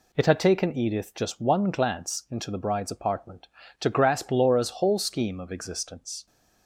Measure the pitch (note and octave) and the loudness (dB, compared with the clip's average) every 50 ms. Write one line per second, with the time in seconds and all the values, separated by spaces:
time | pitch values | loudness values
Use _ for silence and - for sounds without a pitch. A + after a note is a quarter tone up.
0 | _ _ _ - - D#3+ D3+ - - F#3 F#3+ F#3+ - F3 D3+ C3+ A#2 A2 G#2 G#2 | _ _ _ 0 4 4 4 4 4 2 4 4 0 -2 0 0 0 0 0 -2
1 | G2+ - _ - A2 - - _ A2+ B2 D3+ F#3 G3+ F#3+ - - C3 A#2+ F#2+ E2+ | -4 -6 _ -6 -4 -4 -4 _ 2 2 2 4 2 0 0 0 0 0 -2 -6
2 | F2 - - - - _ B2 A2+ - - G#2 F#2+ F#2 G#2 G#2 G2+ G2 - A2+ _ | -8 -8 -8 -8 -8 _ -8 -8 -6 -6 -6 -4 -2 -2 -2 -2 -2 -6 -10 _
3 | - A2 G2 F#2 - - G2 G2 - _ _ - - - - _ - B2+ G#2 - | -2 -2 -2 -2 -6 -16 -20 -20 -20 _ _ -20 -20 -20 -14 _ -2 0 2 4
4 | C3+ C3 C#3+ - - - C3 B2 B2+ C3 B2 B2 A#2+ - - - F3+ F#3+ G#3 G3 | 4 4 2 0 -2 0 2 4 4 6 4 4 2 0 -2 0 2 2 2 0
5 | - - - C3+ A#2+ G2+ F#2+ F2+ F2+ E2+ F#2+ F2+ - - E2+ - - - F#2 E2 | -2 -4 -2 -2 -2 -2 -2 -6 -8 -8 -10 -10 -8 -8 -8 -8 -8 -10 -12 -16
6 | _ - - - - _ _ _ _ _ _ _ _ | _ -12 -14 -14 -14 _ _ _ _ _ _ _ _